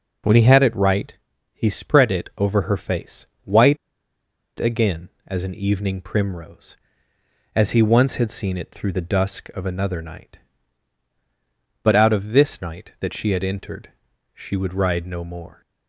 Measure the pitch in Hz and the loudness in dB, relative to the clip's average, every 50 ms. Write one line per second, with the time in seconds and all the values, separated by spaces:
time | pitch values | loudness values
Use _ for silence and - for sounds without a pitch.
0 | _ _ _ _ _ 107 107 117 110 120 135 135 135 120 - 95 98 95 95 101 | _ _ _ _ _ 4 4 6 8 8 6 6 6 2 2 2 2 2 2 0
1 | - - - _ _ _ _ _ _ _ _ _ - 107 - - - _ - 147 | -4 -8 -18 _ _ _ _ _ _ _ _ _ -2 -2 -2 -4 -4 _ 4 4
2 | 131 110 98 90 - - _ - 101 101 98 104 87 95 104 92 - - 95 85 | 4 4 0 -4 -4 -8 _ -2 -2 0 0 0 0 0 -4 -4 -2 -6 -6 -6
3 | - - - - - _ _ _ _ 101 98 110 120 143 147 _ _ _ _ _ | -6 -12 -20 -20 -20 _ _ _ _ 2 4 6 6 6 2 _ _ _ _ _
4 | _ _ _ _ _ _ _ _ _ _ _ - - 120 117 113 113 101 85 82 | _ _ _ _ _ _ _ _ _ _ _ -4 -4 -4 0 0 0 0 0 -4
5 | 87 - _ _ _ - 98 92 90 92 87 - 98 101 104 92 101 98 95 95 | -8 -16 _ _ _ -6 -6 -4 -4 -6 -8 -4 -2 -2 -2 0 -2 -4 -6 -6
6 | - - - 110 101 101 90 85 82 - 85 _ - - - _ _ _ _ _ | -10 -4 -2 -2 -2 -2 -6 -10 -12 -16 -20 _ -20 -20 -20 _ _ _ _ _
7 | _ _ _ _ _ _ _ _ _ _ _ 110 107 - - 117 110 104 113 120 | _ _ _ _ _ _ _ _ _ _ _ 0 0 2 4 2 4 6 4 4
8 | 135 135 - - 123 107 - - - 95 92 90 - _ _ - - 98 87 92 | 4 2 0 -4 -4 -4 -4 -6 -6 -6 -4 -6 -8 _ _ -6 -6 -4 -4 -4
9 | 85 - 101 95 95 95 - - _ - - 101 90 95 90 92 98 98 92 82 | -4 -2 0 0 0 -2 -4 -12 _ -12 -10 -8 -6 -6 -4 -4 -4 -4 -4 -6
10 | 80 80 80 78 76 _ - _ _ _ _ _ _ _ _ _ _ _ _ _ | -8 -10 -14 -16 -18 _ -20 _ _ _ _ _ _ _ _ _ _ _ _ _
11 | _ _ _ _ _ _ _ _ _ _ _ _ _ _ _ _ _ 110 101 104 | _ _ _ _ _ _ _ _ _ _ _ _ _ _ _ _ _ 2 4 4
12 | 110 110 110 101 98 104 110 135 147 - - - 92 85 80 87 - - _ _ | 4 4 2 0 -4 2 2 2 2 2 -2 -10 -10 -12 -12 -12 -16 -20 _ _
13 | - 90 - - - 107 95 90 92 95 98 101 - - 98 95 - - _ _ | -6 -6 -6 -4 -2 -2 -2 0 -2 -4 -4 -6 -8 -10 -12 -12 -14 -20 _ _
14 | _ _ _ _ _ _ _ - - - 104 95 95 90 87 98 95 92 87 87 | _ _ _ _ _ _ _ -20 -8 -6 -4 -4 -4 -4 -2 -2 0 0 0 -2
15 | 85 90 90 87 85 87 87 87 85 87 - _ _ _ _ _ _ | -4 -6 -8 -8 -8 -10 -10 -12 -14 -16 -20 _ _ _ _ _ _